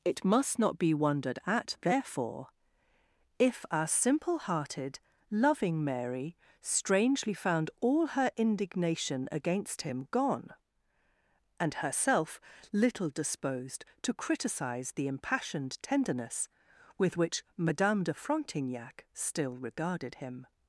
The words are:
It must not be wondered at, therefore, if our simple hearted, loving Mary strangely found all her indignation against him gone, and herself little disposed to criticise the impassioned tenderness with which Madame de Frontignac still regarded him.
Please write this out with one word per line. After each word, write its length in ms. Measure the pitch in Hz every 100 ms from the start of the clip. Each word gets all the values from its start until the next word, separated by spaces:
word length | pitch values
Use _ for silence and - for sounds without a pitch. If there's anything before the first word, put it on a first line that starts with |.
It 220 | 180 -
must 320 | 190 226 277 -
not 220 | 214 -
be 140 | 170
wondered 440 | 151 147 143 131 117
at, 320 | - 220 - -
therefore, 680 | 170 269 - - 113 127 131 _ _ _ _ _ _ _ _ _
if 280 | 254 - -
our 180 | 160 156
simple 520 | - 240 302 - 330
hearted, 600 | - 165 143 - 135 - _ _ _
loving 540 | 208 277 302 185 160
Mary 520 | 147 123 123 127 147 - _ _
strangely 760 | - - - 190 240 269 -
found 340 | 190 196 165 156 _
all 260 | 233 302 311
her 240 | 277 262
indignation 920 | - 226 202 196 180 170 165 - 135 131
against 520 | 151 170 185 208 -
him 240 | 156 127 139
gone, 440 | 247 269 139 - - _ _ _ _ _ _ _ _ _ _
and 160 | 165
herself 680 | - 147 - - 226 160 - - - -
little 360 | 208 240 - 170
disposed 760 | 160 151 - 139 127 131 - - _
to 120 | -
criticise 800 | 233 - 320 - - 131 123 127
the 140 | - 139
impassioned 680 | 139 - 262 - 160 131 -
tenderness 640 | - 277 254 127 117 - - _ _ - - -
with 220 | 185 170
which 260 | 165 - _ -
Madame 460 | 165 151 196 214
de 100 | 170
Frontignac 920 | 160 - 311 294 151 131 123 117 - _
still 420 | - - - 135
regarded 600 | 123 123 - 165 175 123 -
him. 300 | 131 127 127 _